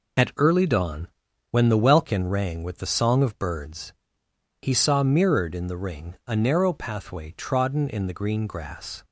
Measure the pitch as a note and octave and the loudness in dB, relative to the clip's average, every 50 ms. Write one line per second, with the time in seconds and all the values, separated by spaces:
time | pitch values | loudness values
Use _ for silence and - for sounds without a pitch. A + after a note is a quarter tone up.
0 | _ _ _ - B2 - - - C#3+ D#3+ F3 F3+ F#3+ E3 C3 F#2+ F2+ E2 D2+ D2+ | _ _ _ 2 2 2 2 2 2 4 4 4 2 2 2 0 0 -2 -6 -8
1 | E2 - _ _ _ _ _ _ _ _ - A#2+ A#2+ A#2 A2+ A2 G#2+ B2+ D3 D#3+ | -10 -12 _ _ _ _ _ _ _ _ 2 4 4 6 4 6 6 6 6 6
2 | D#3+ - A2 F#2 F#2 F2+ G2 G2+ G2+ F2+ E2+ E2+ E2 F2+ F2 - - - - - | 4 2 -2 -2 0 -2 -2 -2 -2 -4 -6 -6 -6 -8 -8 -8 -8 -6 -2 0
3 | A#2+ A#2 B2 C3 C3+ A#2 - _ G2+ F2 E2+ D2+ D2 D#2 D#2+ - - - _ _ | 2 4 4 4 2 0 0 _ -4 -4 -4 -4 -8 -10 -12 -14 -16 -16 _ _
4 | _ _ _ _ _ _ _ _ _ _ _ _ - C3 B2+ - - D3+ C#3+ C#3+ | _ _ _ _ _ _ _ _ _ _ _ _ -4 -2 0 0 2 2 2 2
5 | C#3 C3+ C#3 E3 F#3+ G3 D#3 G#2 F2 E2 E2+ F2 F2+ F2+ F2+ F2 F#2+ F#2+ E2 D2+ | 2 2 4 4 4 4 2 2 0 -2 -4 -4 -4 -4 -6 -6 -6 -6 -8 -8
6 | D#2+ E2+ E2+ _ _ - A2+ A2 A2 B2 D3+ F3 F#3+ F#3 E3 - - - G#2+ G2+ | -10 -12 -14 _ _ -2 0 0 2 2 2 2 2 0 -2 -4 -8 -8 -8 -8
7 | - - G2+ E2+ D#2+ D#2+ - - - - C3+ B2+ C3 C3 C3+ D3+ D3 C3+ - G#2+ | -8 -8 -10 -10 -10 -10 -12 -12 -6 -2 0 0 0 0 0 -2 -2 -2 -2 -2
8 | F#2+ F#2 F2 - G2+ G#2 G#2+ G#2+ A2 G2+ - E2+ D#2+ D#2+ - - - - - - | -4 -4 -4 -4 -2 -2 0 -2 -2 -4 -6 -8 -10 -10 -12 -12 -12 -14 -14 -16
9 | _ _ | _ _